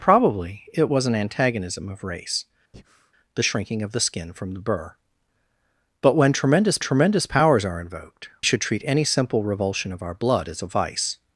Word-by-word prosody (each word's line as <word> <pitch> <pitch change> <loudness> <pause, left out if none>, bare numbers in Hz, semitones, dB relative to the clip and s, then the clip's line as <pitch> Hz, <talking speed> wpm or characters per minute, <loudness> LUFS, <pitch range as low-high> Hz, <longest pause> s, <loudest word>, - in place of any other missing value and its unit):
Probably 105 - +3
it 155 -3 +2
was 135 -3 +2
an 120 - +1
antagonism 105 -3 -2
of 100 +2 -13
race, 90 -3 -4 0.9
the - - -1
shrinking 110 +2 -1
of 105 - -7
the 120 - -3
skin 85 -5 -1
from 95 0 -10
the 95 - -12
burr. 90 -6 -5 1.0
But - - +5
when 140 -2 +6
Tremendous 160 +8 +3
Tremendous 150 +3 +2
Powers 145 -8 +4
are 85 -3 -6
invoked, 85 -2 -15
should - - +3
treat 110 - -2
any 150 +1 +2
simple 125 -6 +1
revulsion 100 -1 -3
of 90 -1 -11
our 85 0 -8
blood 120 +7 0
as - - -9
a - - -7
vice. - - -2
110 Hz, 175 wpm, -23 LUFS, 95-140 Hz, 1.0 s, when